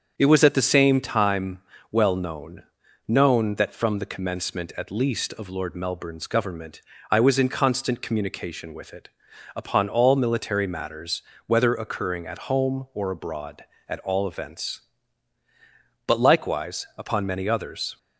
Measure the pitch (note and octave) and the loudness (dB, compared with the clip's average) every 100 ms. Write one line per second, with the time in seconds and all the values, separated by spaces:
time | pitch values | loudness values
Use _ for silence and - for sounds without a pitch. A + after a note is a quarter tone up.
0 | _ - C#3+ D3+ D3 C#3 - C#3+ C#3 C3+ | _ 0 6 8 8 6 4 6 6 4
1 | - A2+ G2+ G2 F#2+ F2+ _ - _ A2 | 2 2 2 2 -4 -8 _ -20 _ 2
2 | G#2 F#2 F2+ D#2 D#2 F2 _ _ _ _ | 2 2 -4 -6 -12 -16 _ _ _ _
3 | - B2 C#3 A#2+ G#2+ G2+ G2+ - A2+ G2+ | 0 4 6 4 2 0 -2 0 -2 -2
4 | G2+ - F#2 F2+ - F#2+ E2+ - F2+ G#2 | -6 -6 -4 -4 -6 -8 -8 -10 -8 -4
5 | C#3 A#2 - - G2 F#2 F2+ E2+ F#2 F2+ | -2 -4 -8 -8 -8 -6 -6 -4 -6 -6
6 | F2 D#2+ - A#2 G2+ E2+ D#2+ - _ - | -8 -10 -2 -2 -2 -8 -12 -16 _ -20
7 | - A2 B2+ C3 B2+ - C3 B2 - A#2+ | 0 4 4 4 0 2 0 0 -4 -4
8 | - A2 G2 - F2 E2 E2 D#2 - F2+ | -2 -2 -2 -6 -10 -10 -12 -12 -14 -16
9 | - _ _ - - - - G#2+ G2+ A#2 | -20 _ _ -20 -12 -12 0 0 2 4
10 | B2 C#3 A#2+ A2+ - G2+ G2 E2 D#2 D#2 | 4 4 2 0 -2 -2 -2 -4 -8 -10
11 | E2+ - _ - - A2+ A#2+ A2+ A2 - | -10 -10 _ -20 0 2 4 0 -6 -4
12 | F#2+ F2 E2+ F2 - C3+ C3 C3+ C3 G#2 | -4 -4 -8 -12 -2 0 0 -4 -8 -6
13 | F#2+ F2+ E2+ D#2 D2 D2 - _ - F2 | -4 -4 -6 -6 -8 -14 -20 _ -10 -8
14 | G2 F#2+ G2 E2 D2+ D#2 - - _ _ | -2 -2 -2 -6 -10 -10 -12 -12 _ _
15 | _ _ _ _ _ _ _ _ _ _ | _ _ _ _ _ _ _ _ _ _
16 | - A#2 B2+ D#3+ - D2+ D#2+ - - - | -2 4 6 4 2 -6 -6 -10 -14 -16
17 | - G#2+ G2 F#2 F#2+ A2 D#2 D#2 - - | -4 -2 -2 -4 -2 -2 -4 -10 -12 -12
18 | _ | _